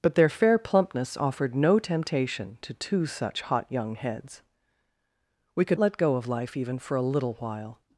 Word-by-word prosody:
But 170 -2 +2
their 165 -2 +8
fair 225 +7 +5
plumpness 190 - +1
offered 135 -2 -2
no 155 +9 +6
temptation 140 - -2
to - - -10
two 190 -5 -1
such 150 - -5
hot 120 -3 -2
young 110 -4 -4
heads. 120 +3 -8 1.1
We 180 - +2
could 190 - +1
let 205 -2 +3
go 150 -7 +3
of 125 -1 -5
life 120 +1 -4
even 130 -1 -4
for 135 +1 -4
a 130 - 0
little 130 -3 -1
while. 110 -1 -9
135 Hz, 180 wpm, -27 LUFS, 120-165 Hz, 1.1 s, their